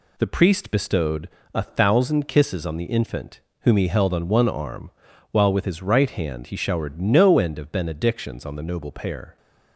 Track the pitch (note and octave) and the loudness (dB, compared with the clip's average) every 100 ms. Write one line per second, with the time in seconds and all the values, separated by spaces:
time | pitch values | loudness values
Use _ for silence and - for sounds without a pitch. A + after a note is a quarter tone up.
0 | _ _ G#2 - F3+ G3 - G#2 - F#2+ | _ _ -4 2 4 4 -2 -4 0 0
1 | D#2 D#2 D#2+ _ _ - - - G2+ A2+ | 0 -2 -8 _ _ -6 -4 2 4 4
2 | B2+ D3+ C#3+ D3 C#3+ F2 D#2+ D#2+ E2+ A2+ | 2 -2 2 2 2 -2 -6 -6 -2 -2
3 | A2+ D2 - - _ _ B2+ G#2 F2+ G2+ | -2 -4 -8 -18 _ _ 2 4 2 2
4 | G2 F2 E2+ A2 A#2+ B1+ C#2 G#1+ F2 _ | 0 0 0 2 2 -2 -8 -10 -14 _
5 | _ - _ A2 G2+ G2 G2 E2 F#2 A#2+ | _ -20 _ 2 2 2 -2 -6 0 0
6 | C#3 - D#2 B1 A#1+ - - F2 D2+ D2 | 0 -2 -6 -6 -10 -6 -4 -2 -4 -4
7 | G2 C3+ G3 D#3 F2 D2+ D2 F#2+ E2 D2+ | 2 6 6 4 2 -4 -6 -4 -4 -2
8 | A#2 - - A#1+ - D2 D#2+ F2 D2 - | -2 -2 -10 -10 -10 -8 -6 -6 -8 -8
9 | G2+ C#2+ - _ _ _ _ | -8 -8 -12 _ _ _ _